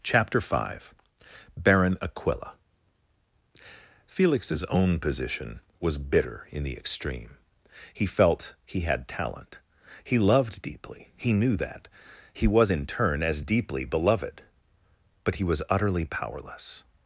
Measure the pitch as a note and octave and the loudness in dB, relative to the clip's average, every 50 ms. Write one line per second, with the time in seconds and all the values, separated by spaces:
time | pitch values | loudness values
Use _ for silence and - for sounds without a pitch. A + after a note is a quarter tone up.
0 | - - - A#2 A2 - - B2 - - - B1 G#1+ G1+ - - - - - _ | -4 2 2 2 2 4 0 -2 0 0 -2 -2 -2 -4 -10 -14 -16 -20 -20 _
1 | _ _ _ _ - - - - - - _ - F2 G2 F#2+ F#2+ F#2 F#2 F#2 - | _ _ _ _ -20 -20 -20 -20 -20 -18 _ 2 4 6 6 6 6 2 2 -2
2 | - E2 _ - - E2 B1+ - - - - _ _ _ _ _ _ _ _ _ | -4 -8 _ -4 -2 -2 -2 -2 -8 -14 -16 _ _ _ _ _ _ _ _ _
3 | _ _ _ _ _ _ _ _ _ _ _ - - - - - - - _ _ | _ _ _ _ _ _ _ _ _ _ _ -20 -20 -20 -20 -20 -20 -20 _ _
4 | _ _ - - F#3 F3 D3 A#2+ - - D#2+ D2 E2 - - F#2 F#2 F2+ E2+ D2 | _ _ 0 2 4 4 4 2 0 -2 -2 -4 -2 0 2 2 4 4 2 0
5 | - D2+ C#2 C2 B1+ - - - - A1+ A1+ - _ _ _ _ F2 E2+ D2+ C#2+ | 0 -2 0 0 -2 -4 -4 -6 -6 -10 -12 -16 _ _ _ _ -2 -2 -2 -2
6 | C#2 C#2 - E2 C2 B1 A1 A1 - - - D2 C#2+ C#2 A#1+ - - - - - | -2 2 2 2 2 2 -8 -14 -16 -10 -8 -6 -6 -6 -6 -4 -2 0 0 0
7 | - D2 C2 A#1 A1 A1 - _ _ _ _ _ _ _ - - - - _ - | -2 -6 -8 -8 -12 -16 -20 _ _ _ _ _ _ _ -20 -20 -20 -20 _ -4
8 | G#2 F#2 - - G2 E2+ D#2+ - - - - _ _ - - F#2 E2 E2 C2+ B1+ | -4 -2 4 4 4 4 4 0 -4 -14 -16 _ _ -6 -4 -4 -2 -2 -2 -4
9 | B1 - - - E2+ A1+ G1+ - - _ - - _ _ _ _ _ - - - | -4 -10 -8 -6 -6 -6 -6 -10 -16 _ -20 -20 _ _ _ _ _ -20 -20 -20
10 | _ - B2+ A#2+ G2+ F#2+ A#2+ C3+ C3 A2+ - - - - D2+ - - - - - | _ -2 0 4 4 6 4 4 2 0 -6 -10 -10 -12 -12 -12 -14 -16 -16 -18
11 | - _ _ - - A#2+ G#2+ G2+ A2+ C3 G2 D#2 - - - - - - _ - | -18 _ _ -4 -2 0 2 2 2 2 0 0 -4 -6 -8 -14 -16 -20 _ -20
12 | - - - - - - _ - A2+ G#2+ G2+ A2+ A2+ G2 F#2 D2 C#2 - - - | -20 -20 -20 -20 -20 -18 _ 0 2 4 6 6 6 6 4 0 -2 -6 -2 0
13 | A#2 F2+ D2 D2 D#2+ D#2+ D#2 D2 D2 - G#2+ A#2+ G#2+ - C#2 C2+ C2+ C2+ D2+ D#2+ | 0 0 0 0 -2 -2 -2 -2 -2 0 0 0 0 -2 -6 -6 -4 -2 -2 2
14 | E2 F#2+ A2+ G2+ C#2+ A1 - - - _ _ _ _ _ _ _ _ _ _ _ | 4 2 2 2 -2 -10 -10 -16 -20 _ _ _ _ _ _ _ _ _ _ _
15 | _ _ _ _ _ - F#2+ - F#2+ E2+ D#2+ D2 - - F#2+ G2 G#2 G2+ F2+ F2 | _ _ _ _ _ -4 -2 0 0 0 0 0 2 0 0 0 2 0 0 -2
16 | D#2+ C#2+ - - B1+ A1 A1+ - - - - - - - - - - _ _ _ | -4 -4 -6 -8 -8 -8 -10 -12 -14 -14 -12 -10 -8 -8 -8 -10 -14 _ _ _
17 | _ | _